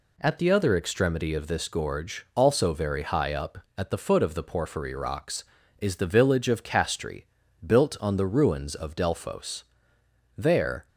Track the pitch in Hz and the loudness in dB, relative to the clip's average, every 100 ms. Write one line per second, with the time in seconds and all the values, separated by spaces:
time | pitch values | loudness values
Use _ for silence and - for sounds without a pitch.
0 | _ _ 147 - 175 202 160 90 - - | _ _ -2 0 2 4 4 2 0 0
1 | 90 82 80 78 76 82 - 85 76 71 | 0 0 -2 -4 -4 -6 -2 -2 -2 -4
2 | 82 - - - 139 139 92 78 76 69 | -8 -12 -6 4 4 4 -2 0 -4 -4
3 | 71 82 69 71 76 - _ - 95 104 | -2 -2 -2 -4 -6 -12 _ -10 -6 -6
4 | - 196 95 80 - 87 78 82 67 67 | 0 2 2 -2 -6 -6 -4 -8 -8 -6
5 | 65 71 - - - _ _ _ 104 90 | -6 -6 -8 -12 -12 _ _ _ -6 -2
6 | 92 104 135 131 127 113 - 101 - - | 2 6 6 4 0 -2 0 0 0 -4
7 | 57 50 _ _ _ _ 82 113 147 - | -8 -14 _ _ _ _ 4 6 6 0
8 | 104 98 95 120 135 71 71 - 78 78 | -2 0 2 4 4 2 -6 -8 -8 -2
9 | 85 85 - - - - _ _ _ _ | -2 -2 -6 -10 -10 -12 _ _ _ _
10 | _ _ _ - 143 165 67 62 - | _ _ _ -2 2 2 0 -4 -10